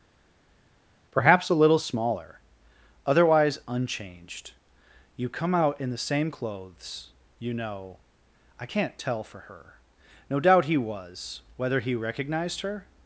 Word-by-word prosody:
Perhaps 180 +3 +6
a 180 - +4
little 155 0 +7
smaller. 120 -6 -4 0.7
Otherwise 155 -1 +5
unchanged. 105 -9 -7 0.6
You 125 0 -4
come 165 +8 -3
out 150 -4 +2
in 130 -2 -4
the 120 - -7
same 145 +5 -1
clothes, 100 - -10 0.3
you 120 +1 -6
know. 100 -5 -8 0.6
I - - -10
can't - - -3
tell - - -5
for - - -18
her. - - -20 0.6
No 140 - 0
doubt 185 0 +7
he 160 -1 +2
was. 100 -7 -8
Whether 130 +1 0
he 125 0 -3
recognized 140 +9 -4
her? 200 0 -7
130 Hz, 130 wpm, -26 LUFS, 115-160 Hz, 0.7 s, little